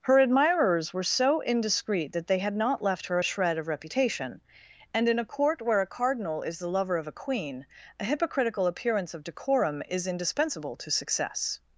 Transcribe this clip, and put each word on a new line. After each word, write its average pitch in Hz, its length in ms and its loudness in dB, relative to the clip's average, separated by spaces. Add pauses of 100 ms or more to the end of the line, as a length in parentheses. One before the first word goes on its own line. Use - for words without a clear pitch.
Her 269 160 6
admirers 262 760 4
were 185 80 -2
so 262 380 2
indiscreet 214 720 0
that 170 120 -2
they 190 140 2
had 202 160 -2
not 226 260 0
left 190 240 0
her 180 140 0
a 180 60 2
shred 175 340 0
of 156 100 -4
reputation, 156 720 -2 (540)
and 233 160 2
in 233 100 2
a 233 60 -4
court 294 360 0
where 220 200 2
a 190 120 -4
cardinal 233 500 -2
is 170 140 -4
the 175 140 -6
lover 185 240 0
of 156 140 -4
a - 100 -14
queen, 151 480 -6 (320)
a 202 60 -4
hypocritical 233 600 0
appearance 196 460 -2
of 156 120 -12
decorum 165 640 0
is 180 180 -2
indispensable 175 680 -2
to - 140 -10
success. - 680 -4 (180)